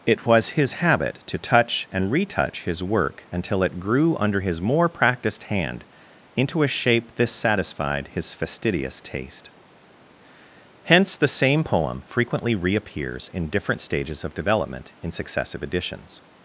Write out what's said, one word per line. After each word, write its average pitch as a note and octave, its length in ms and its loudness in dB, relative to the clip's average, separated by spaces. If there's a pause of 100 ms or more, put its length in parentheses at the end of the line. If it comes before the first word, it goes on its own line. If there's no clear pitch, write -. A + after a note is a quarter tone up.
It A2 200 2
was A2+ 240 6
his C#3+ 240 2
habit A2+ 540 0
to - 100 -4
touch - 540 2
and F#2+ 200 0
retouch D#3+ 520 0
his E2+ 180 -2
work F#2 500 -2
until F#2 300 0
it F2+ 180 0
grew C3+ 380 2
under G2+ 220 0
his F#2 200 0
more D3 300 2
practiced A#2+ 540 0
hand C#2 420 -2 (500)
into C#3+ 280 0
a C#3+ 40 2
shape A#2 500 0
this A#2+ 140 2
satisfied D2+ 800 0
his - 240 -4
fastidious D#2+ 680 -4
taste. - 480 -10 (1300)
Hence F#3 340 4
the C#3+ 100 4
same C#3+ 360 2
poem C#2 420 0
frequently A#2 500 0
reappears E2+ 760 -2
in E2+ 160 -2
different G2+ 320 -2
stages D2 420 -4
of D2+ 120 -8
development D#2+ 680 -2
in E2+ 100 -6
successive - 540 -4
editions. - 580 -6 (240)